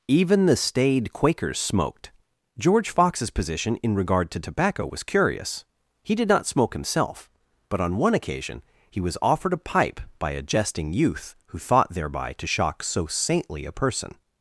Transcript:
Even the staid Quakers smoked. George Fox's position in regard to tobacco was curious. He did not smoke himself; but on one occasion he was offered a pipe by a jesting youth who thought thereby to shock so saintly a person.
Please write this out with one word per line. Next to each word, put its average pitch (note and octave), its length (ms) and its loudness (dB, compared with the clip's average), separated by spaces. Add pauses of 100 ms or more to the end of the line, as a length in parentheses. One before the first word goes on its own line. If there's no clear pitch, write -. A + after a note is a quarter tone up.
Even F#3 380 6
the D#3 100 8
staid C3 580 0
Quakers C#3 460 0
smoked. - 520 -2 (460)
George G3 320 4
Fox's F3 400 2
position F#2 480 -2
in A2 180 0
regard F#2 360 2
to - 80 -6
tobacco - 460 -2
was - 180 -10
curious. - 600 0 (400)
He G#3+ 120 0
did A3+ 120 0
not G3 200 4
smoke - 260 0
himself; - 560 -4 (400)
but G2+ 100 -2
on F2 180 0
one G3+ 160 2
occasion C2 480 -6 (280)
he - 100 -6
was F2 220 -2
offered D#3 320 0
a F3 40 0
pipe - 440 -2 (180)
by D2+ 120 -2
a C#2 100 -4
jesting D#2+ 520 -2
youth A2+ 420 -2 (120)
who F2+ 120 -12
thought - 340 2
thereby C#2 400 -6
to - 140 -10
shock - 380 -2
so E2+ 240 -2
saintly F2 580 -4
a C#2+ 80 -10
person. - 420 -4 (260)